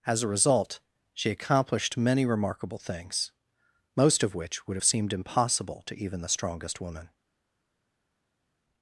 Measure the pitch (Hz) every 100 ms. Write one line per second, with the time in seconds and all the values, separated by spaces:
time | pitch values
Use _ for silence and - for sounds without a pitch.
0 | - 113 117 101 147 123 95 - _ _
1 | _ - 110 101 - 135 127 110 - -
2 | 120 131 127 110 98 - 90 110 - 87
3 | 87 - - _ _ _ _ _ _ -
4 | 147 - 104 90 82 - - 95 - 113
5 | 104 95 92 - 117 - 92 - - -
6 | 98 92 85 - 95 85 82 - 90 82
7 | 82 _ _ _ _ _ _ _ _ _
8 | _ _ _ _ _ _ _ _